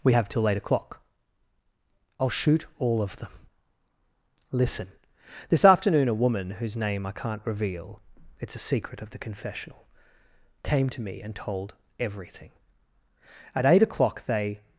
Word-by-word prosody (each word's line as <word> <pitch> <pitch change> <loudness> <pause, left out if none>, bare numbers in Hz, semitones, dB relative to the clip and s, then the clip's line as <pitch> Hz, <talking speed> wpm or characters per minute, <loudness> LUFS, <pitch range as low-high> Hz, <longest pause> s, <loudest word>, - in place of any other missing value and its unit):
We 130 - +6
have 115 -4 +2
till 110 -1 0
eight 100 - +2
o'clock." 100 - -3 1.2
"I'll 130 -2 +1
shoot 155 +1 +4
all 115 -5 0
of 100 -2 -5
them!" - - -13 1.2
"Listen! 125 -7 +2 0.6
This 165 +4 +7
afternoon 175 -7 +7
a 115 0 -1
woman 100 -7 0
whose 115 +2 -6
name 100 -3 -3
I 95 - -5
can't 110 0 -7
reveal 100 -6 -5 0.4
(it's - - -8
a - - -1
secret - - -2
of 110 - -11
the - - -14
confessional) 105 -3 -10 0.8
came 135 -3 +1
to 125 - -8
me 100 -4 -9
and 105 0 -11
told 100 -1 -7 0.3
everything. 100 -6 -8 1.0
At 130 0 0
eight 185 +9 +8
o'clock 220 - 0
they 105 -1 -3
110 Hz, 145 wpm, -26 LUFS, 100-125 Hz, 1.2 s, eight